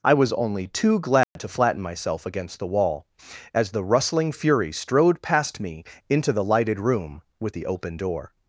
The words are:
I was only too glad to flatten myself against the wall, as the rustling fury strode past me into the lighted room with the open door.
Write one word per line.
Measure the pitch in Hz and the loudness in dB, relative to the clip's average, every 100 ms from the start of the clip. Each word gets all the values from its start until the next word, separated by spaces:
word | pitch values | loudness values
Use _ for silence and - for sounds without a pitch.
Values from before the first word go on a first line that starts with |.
I | - | 4
was | 147 127 | 4 4
only | - 113 101 92 | 2 -2 -2 -6
too | - 220 220 | 0 2 2
glad | 139 131 127 - | 4 2 2 -4
to | 110 | -10
flatten | - 120 98 | 0 2 2
myself | 90 87 - 82 | -6 -6 -4 -4
against | - 92 90 - | -4 -8 -8 -8
the | 92 | -2
wall, | 101 92 73 _ _ - - - | 0 0 -2 _ _ -20 -20 -4
as | 113 104 | -2 0
the | 104 | -2
rustling | 92 120 - 165 160 | 2 2 2 -2 -2
fury | - 151 135 80 | 0 2 2 0
strode | 78 - 131 175 170 | -6 0 4 4 2
past | - 156 147 - | 0 0 0 -8
me | 95 80 - - _ | -10 -10 -18 -20 _
into | 143 143 | 0 2
the | 104 | 0
lighted | 98 110 110 101 | 2 2 2 -2
room | 110 117 80 73 _ _ | 0 -2 -4 -12 _ _
with | 110 | -8
the | 85 | -6
open | 80 92 90 | -6 -6 -6
door. | - 95 82 - _ | -6 -4 -6 -10 _